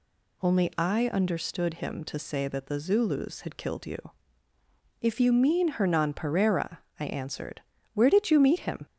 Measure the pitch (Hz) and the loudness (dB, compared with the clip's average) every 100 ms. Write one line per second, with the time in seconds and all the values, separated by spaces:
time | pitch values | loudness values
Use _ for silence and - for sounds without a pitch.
0 | _ _ _ _ 180 185 180 - 175 214 | _ _ _ _ 0 2 0 0 -2 0
1 | 240 196 185 165 - - 175 160 147 - | 0 0 0 -2 -4 -2 -4 -2 -6 -6
2 | 151 151 - 139 139 135 - 147 160 214 | -8 -8 -6 -4 -4 -6 -4 -6 0 0
3 | 220 143 - - 165 - - - - - | 0 -2 -4 -8 -12 -8 -6 -6 -8 -10
4 | - _ _ _ _ _ _ _ _ _ | -12 _ _ _ _ _ _ _ _ _
5 | 233 226 247 240 262 349 349 - 190 165 | -4 2 4 4 4 4 0 2 2 2
6 | 151 147 151 165 220 180 - 165 _ _ | 0 -2 -2 2 2 2 -2 -10 _ _
7 | 151 143 131 - - - _ _ _ 208 | -6 -4 -6 -8 -10 -12 _ _ _ 2
8 | 254 403 - 302 269 349 - - - | 4 4 4 4 6 2 -2 -8 -12